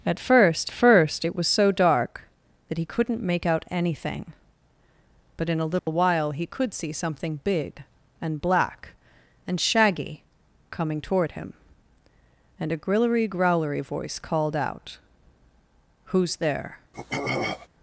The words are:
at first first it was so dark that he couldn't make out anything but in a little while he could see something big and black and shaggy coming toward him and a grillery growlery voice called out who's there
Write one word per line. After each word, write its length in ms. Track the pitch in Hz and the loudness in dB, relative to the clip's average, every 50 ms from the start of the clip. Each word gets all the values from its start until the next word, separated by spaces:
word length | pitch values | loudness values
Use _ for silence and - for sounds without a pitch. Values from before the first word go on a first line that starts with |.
| - | -2
at 140 | 175 175 - | -2 -4 -4
first 520 | - - 254 254 214 170 160 - - - | 2 4 6 8 8 6 4 0 -6 -8
first 540 | - - 240 240 233 185 156 151 - - - | -2 4 6 8 8 8 6 4 0 -4 -4
it 100 | 165 - | -4 -4
was 120 | 180 170 | -2 -2
so 240 | - - - 202 202 | 0 2 4 4 2
dark 560 | 190 - 185 170 147 123 123 - _ - - _ _ _ _ _ _ _ _ _ | 4 4 4 4 4 4 0 -2 _ -18 -20 _ _ _ _ _ _ _ _ _
that 80 | 165 | -4
he 80 | 160 165 | -4 -4
couldn't 360 | - - - 233 - 233 226 | -4 -2 -2 0 0 -2 -4
make 240 | 233 180 175 175 - | -2 -2 -2 0 0
out 200 | 175 160 160 - - | 0 0 0 -2 -4
anything 640 | 180 180 170 175 156 - - 151 151 - - - - _ _ _ _ _ _ _ _ _ _ _ _ _ _ _ _ _ _ _ _ | -2 0 0 0 -2 -2 -6 -8 -6 -6 -10 -14 -18 _ _ _ _ _ _ _ _ _ _ _ _ _ _ _ _ _ _ _ _
but 120 | - 165 165 | -6 -2 -2
in 100 | 170 160 | 0 -2
a 60 | 160 | -2
little 260 | 160 170 185 _ 165 | -2 -2 -2 _ -2
while 400 | 156 165 180 180 175 160 151 151 | 0 2 2 2 2 2 0 -2
he 140 | 147 139 170 | -2 -6 -8
could 280 | - - - 262 220 - | -8 -4 -4 -4 -4 -4
see 180 | - - 147 | -8 -8 -8
something 480 | 151 - - 165 151 - - 160 156 143 _ | -6 -6 -6 -6 -6 -4 -6 -6 -6 -4 _
big 400 | 202 196 165 143 - - - 139 _ _ _ _ _ _ _ | -2 0 0 -2 -4 -10 -16 -20 _ _ _ _ _ _ _
and 200 | - 160 156 147 | -6 -6 -4 -2
black 520 | - 175 185 175 127 - - _ - - - _ _ _ _ _ _ _ _ _ _ | 0 2 2 2 2 0 -4 _ -20 -20 -20 _ _ _ _ _ _ _ _ _ _
and 140 | - 180 170 | -6 -4 -2
shaggy 640 | - - - 226 220 208 180 - - - 151 - _ _ _ _ _ _ _ _ _ _ | -2 0 2 4 4 4 2 -2 -8 -10 -12 -16 _ _ _ _ _ _ _ _ _ _
coming 320 | - - 165 156 156 151 | -6 -4 -4 -2 -2 -6
toward 300 | - - 190 185 170 147 | -4 0 0 0 0 0
him 220 | - - - - - _ _ _ - _ _ _ _ _ _ _ _ _ _ _ _ _ _ _ _ - | -4 -10 -12 -12 -16 _ _ _ -20 _ _ _ _ _ _ _ _ _ _ _ _ _ _ _ _ -8
and 120 | 160 156 | -4 -4
a 60 | 165 | -4
grillery 500 | 151 - - 196 220 240 233 233 233 226 | -4 -2 0 2 2 2 2 2 0 0
growlery 540 | 202 185 175 185 180 175 170 160 147 143 143 | 0 0 0 2 2 2 2 0 -2 -4 -4
voice 360 | 139 - 143 143 131 131 - | -4 -4 -6 -6 -6 -8 -10
called 380 | - - - 170 160 151 151 147 | -12 -6 -2 -2 0 0 0 0
out 420 | 151 131 - - - _ - - - _ _ _ _ _ - _ _ _ _ _ _ _ _ _ _ _ _ _ _ _ | -2 -2 -2 -4 -8 _ -18 -20 -20 _ _ _ _ _ -20 _ _ _ _ _ _ _ _ _ _ _ _ _ _ _
who's 300 | - - 185 180 165 - | -2 0 0 0 0 -2
there 420 | - 165 156 139 - - - - - _ _ _ - - - 135 143 143 139 - - - - 1077 - - _ _ _ | -2 -2 -2 -2 -2 -8 -10 -16 -20 _ _ _ -18 -12 -8 -8 -6 -4 -4 -4 -2 -2 -4 -6 -8 -12 _ _ _